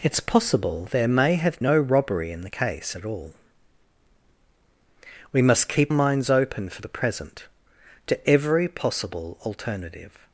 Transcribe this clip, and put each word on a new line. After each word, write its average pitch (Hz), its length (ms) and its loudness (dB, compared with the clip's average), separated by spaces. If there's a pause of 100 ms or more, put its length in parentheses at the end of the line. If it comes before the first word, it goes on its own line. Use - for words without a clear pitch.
It's - 160 0
possible 90 680 0
there 117 180 2
may 131 280 4
have 165 260 -2
no 143 160 4
robbery 127 540 0
in 85 100 -10
the 95 80 -12
case 95 480 -6
at 90 80 -12
all. 90 300 -10 (2000)
We 131 80 4
must 127 260 4
keep 151 260 2
minds 139 400 2
open 131 380 0
for - 140 -14
the - 140 -12
present - 500 -6 (600)
to - 240 0
every 151 380 4
possible 87 760 -6
alternative. 87 920 -8